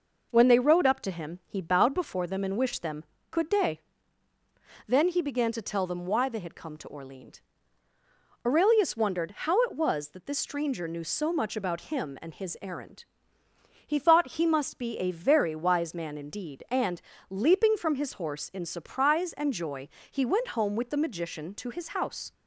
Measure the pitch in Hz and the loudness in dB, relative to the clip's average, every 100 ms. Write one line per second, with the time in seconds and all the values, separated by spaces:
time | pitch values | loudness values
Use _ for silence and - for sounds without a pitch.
0 | _ _ _ 233 247 247 262 339 262 262 | _ _ _ 6 8 6 6 6 4 0
1 | - 170 156 180 _ 196 165 180 240 277 | -4 -6 -8 -10 _ -8 0 4 4 2
2 | 320 185 175 190 196 196 254 - 160 151 | -4 -4 -2 -2 -2 0 -2 -2 -6 -8
3 | - _ _ 320 330 415 247 160 _ _ | -12 _ _ -4 2 2 2 -2 _ _
4 | _ _ _ _ _ _ _ - - 254 | _ _ _ _ _ _ _ -20 2 4
5 | 359 349 285 240 233 226 - 208 180 175 | 4 2 0 0 0 -2 -4 -2 -2 -2
6 | 175 214 269 220 170 - 165 151 - 147 | 0 0 0 -4 -8 -10 -12 -12 -12 -12
7 | 135 135 131 - _ _ _ _ _ _ | -12 -14 -18 -20 _ _ _ _ _ _
8 | _ _ _ _ 240 294 403 453 370 220 | _ _ _ _ 0 4 6 4 2 0
9 | 208 175 170 - - 392 508 254 302 156 | 0 0 -4 -4 0 2 2 0 0 0
10 | 151 185 - 285 - 285 294 202 170 170 | -4 -14 -6 -6 -4 -4 -2 -2 -4 -6
11 | 165 - 302 339 254 220 185 170 - 302 | -6 -2 0 0 -2 -2 -4 -4 -4 -4
12 | 151 135 165 - 190 - 190 156 110 - | -4 -8 -12 -8 -8 -8 -8 -10 -10 -18
13 | - _ _ _ _ _ _ _ _ 294 | -20 _ _ _ _ _ _ _ _ 2
14 | - 330 - - 330 311 277 - 233 - | 6 6 4 0 2 2 0 -6 -6 -2
15 | 180 165 185 302 175 156 170 175 170 170 | -4 0 4 4 4 0 2 2 0 -4
16 | 160 147 147 208 170 139 - 262 208 175 | -6 -6 -8 -8 -8 -10 -4 0 0 -4
17 | - - _ 190 254 381 440 440 330 269 | -10 -20 _ 0 4 6 4 2 0 0
18 | 285 - 160 147 - 196 175 170 - - | -2 -4 -4 -4 -8 -8 -6 -8 -8 0
19 | 277 311 359 - 294 190 165 139 139 - | 2 2 -2 -2 -2 -2 -4 -6 -10 -16
20 | - - 247 403 508 - 208 208 240 285 | -10 -2 0 0 0 -2 0 -2 -2 -2
21 | 302 175 170 - 156 202 247 330 330 381 | -2 -4 -8 -6 -10 -8 -8 -8 -8 -6
22 | 302 - - _ | -6 -6 -14 _